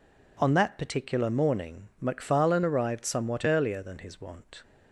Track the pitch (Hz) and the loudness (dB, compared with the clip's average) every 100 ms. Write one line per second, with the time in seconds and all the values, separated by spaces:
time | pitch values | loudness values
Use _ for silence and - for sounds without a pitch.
0 | _ _ _ - 139 151 202 - 139 139 | _ _ _ 0 4 4 2 -2 -4 -4
1 | - 127 117 120 156 110 82 85 101 _ | -2 0 0 2 2 0 -4 -12 -18 _
2 | 123 127 - 143 160 175 175 139 117 117 | -4 -4 0 2 4 2 2 0 0 -2
3 | - 123 117 120 156 160 131 98 98 90 | -4 -4 -2 0 2 2 2 -2 -8 -12
4 | 95 - 92 85 - - - _ _ | -14 -14 -14 -14 -18 -20 -20 _ _